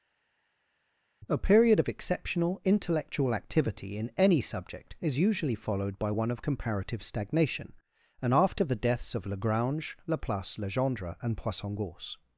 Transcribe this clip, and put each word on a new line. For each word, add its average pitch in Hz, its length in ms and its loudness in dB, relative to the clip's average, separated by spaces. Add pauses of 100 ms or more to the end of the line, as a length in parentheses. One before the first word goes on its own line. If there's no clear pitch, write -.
(1300)
A 147 80 0
period 220 420 6
of - 80 0
exceptional - 760 0
intellectual 160 680 0
activity 104 640 -2
in 107 200 -4
any 190 240 6
subject - 580 -4
is 143 180 0
usually 165 380 0
followed 98 420 -2
by 104 140 -2
one 110 220 0
of 120 120 -6
comparative 110 640 -4
stagnation; - 720 -2 (480)
and 123 120 2
after 185 300 2
the 131 140 0
deaths 120 380 0
of 101 120 -4
Lagrange, 113 680 -2 (100)
Laplace, 120 480 -2
Legendre, 104 680 -2
and 113 160 -2
Poisson 104 380 -2
GAUSS. 98 440 -8 (180)